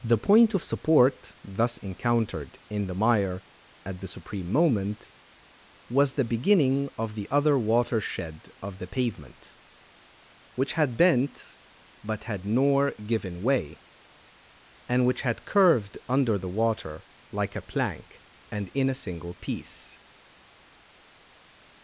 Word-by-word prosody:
The 115 0 +3
point 220 - +5
of 190 - 0
support, 145 -4 +2
thus 115 +4 0
encountered 100 - -2
in 105 -2 -2
the 90 - -5
mire 100 -3 +1 0.4
at 95 -1 -6
the 95 - -7
supreme 95 -1 -6
moment, 110 - +1 0.8
was 135 +2 +3
the 135 -2 +1
beginning 140 - +2
of 110 -1 -3
the 105 -2 -6
other 145 0 +3
watershed 110 -8 -1
of 100 -1 -7
the 90 - -6
pavement, 105 - -5 1.0
which 135 +3 0
had 145 -7 0
bent 145 -6 +2 0.4
but 110 0 -4
had 100 -4 -5
nor 140 +6 +3
given 100 -5 -3
way, 130 - 0 1.1
and 125 0 +3
which 125 - +1
had 120 -3 -2
curved 165 - +3
under 125 -6 +2
the 95 0 -5
water 105 -6 -2 0.3
like - - -3
a - - -4
plank - - -4 0.3
and 100 -3 -5
in 135 -1 +2
a 135 - -1
single 90 -7 -3
piece. - - -6
115 Hz, 125 wpm, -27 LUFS, 100-135 Hz, 1.1 s, point